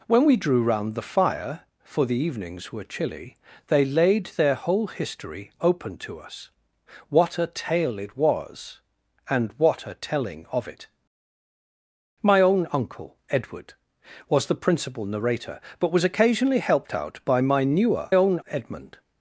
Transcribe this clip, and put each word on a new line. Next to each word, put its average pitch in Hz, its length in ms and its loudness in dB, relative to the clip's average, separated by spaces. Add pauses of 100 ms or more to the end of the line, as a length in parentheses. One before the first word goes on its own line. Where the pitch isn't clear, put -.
When 240 180 6
we 285 100 6
drew 135 280 2
round 110 320 0
the 110 120 -6
fire, 127 540 0 (220)
for - 220 0
the 120 100 -2
evenings 110 580 -6
were 104 100 -8
chilly, 104 540 -8 (300)
they 143 180 4
laid 175 420 2
their 143 280 2
whole 196 320 -2
history - 640 -10 (100)
open 170 380 0
to 82 200 -12
us. - 300 -18 (600)
What 170 280 2
a 170 100 0
tale 156 520 -2
it 101 180 -10
was! 127 600 -2 (520)
and 120 240 0
what 156 340 2
a 101 60 -10
telling 98 580 -6
of 123 160 -2
it! - 200 -18 (1300)
My 196 200 4
own 185 320 4
uncle, - 420 -6 (140)
Edward, - 460 -4 (520)
was 143 200 2
the 160 120 -2
principal 131 460 -2
narrator, 107 560 -4 (180)
but 170 120 0
was 170 120 2
occasionally 233 560 2
helped - 340 0
out 78 300 -6
by 127 160 2
my 135 240 2
newer 151 520 0
own, 185 320 4
Edmund. - 500 -10 (240)